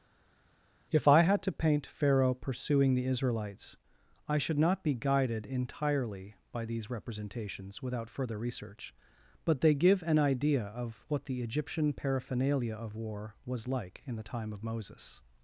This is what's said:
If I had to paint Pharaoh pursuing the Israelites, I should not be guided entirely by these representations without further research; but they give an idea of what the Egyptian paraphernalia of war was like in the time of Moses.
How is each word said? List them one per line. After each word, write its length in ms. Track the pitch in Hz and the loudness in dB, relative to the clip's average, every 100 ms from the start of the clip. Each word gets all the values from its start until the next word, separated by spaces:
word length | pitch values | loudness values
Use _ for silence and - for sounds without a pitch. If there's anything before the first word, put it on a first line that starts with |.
| _ _ _ _ _ _ _ _ _ | _ _ _ _ _ _ _ _ _
If 160 | 151 147 | 4 8
I 140 | 151 | 8
had 220 | 170 202 | 6 2
to 80 | - | 0
paint 340 | - 160 147 - | 0 2 2 -2
Pharaoh 480 | - 143 135 131 | -2 2 4 4
pursuing 640 | 127 - 123 - 143 135 127 | 0 -4 -6 0 4 4 2
the 100 | 127 | 0
Israelites, 720 | 127 131 113 104 98 - - _ _ _ _ - | 0 0 0 -4 -8 -16 -18 _ _ _ _ -2
I 120 | 147 | -2
should 180 | - 147 | 0 2
not 260 | 160 190 | 2 2
be 120 | 156 123 | 0 0
guided 500 | 139 139 131 113 107 | 2 2 2 -2 -2
entirely 880 | 131 127 - 147 143 120 98 98 - _ | -4 -4 -2 0 0 -2 -6 -10 -16 _
by 140 | 117 113 | -6 -4
these 240 | 117 107 | -4 -4
representations 880 | 117 - 104 104 123 104 - 98 - | -6 -6 -6 -6 -6 -6 -8 -10 -8
without 300 | 127 120 117 | -6 -4 -6
further 300 | - 123 107 | -6 -4 -2
research; 560 | 120 - 101 104 - _ _ _ - _ - | -4 -4 -10 -12 -16 _ _ _ -20 _ 0
but 160 | 147 | 4
they 140 | 160 147 | 4 6
give 260 | 175 196 | 4 4
an 160 | 165 151 | 4 4
idea 460 | 147 131 147 139 | 4 2 2 2
of 400 | 101 117 120 - - | -2 -6 -6 -8 -4
what 180 | 143 - | -4 -2
the 180 | 127 | -4
Egyptian 500 | 117 127 143 - 151 | -2 -4 -4 -2 -2
paraphernalia 800 | 139 139 135 - 123 135 143 120 | 0 -2 -2 -2 0 2 2 -2
of 220 | 107 110 107 | -4 -8 -6
war 400 | 110 104 107 - 123 | -6 -6 -8 -10 -6
was 220 | 123 117 | -4 -2
like 340 | 127 92 - - | -4 -4 -10 -8
in 80 | 113 | -6
the 100 | - | -6
time 260 | 120 107 | -6 -6
of 120 | 104 | -6
Moses. 580 | 113 113 104 - - - - - | -4 -4 -6 -10 -12 -14 -20 -20